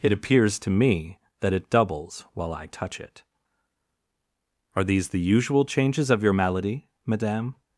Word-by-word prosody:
It - - +3
appears 105 0 +3
to 110 - -7
me 95 -4 +1 0.2
that 100 -1 +1
it 95 -2 -3
doubles 95 -11 0
while 85 -1 -6
I 80 - -10
touch - - -9
it. - - -18 1.5
Are 95 - +2
these 95 -1 0
the 95 - -2
usual 120 +10 +3
changes 140 +1 0
of 115 -4 +3
your 105 -2 +5
malady, 95 +6 -1 0.2
madame? 110 +3 -3
105 Hz, 155 wpm, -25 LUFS, 95-120 Hz, 1.5 s, your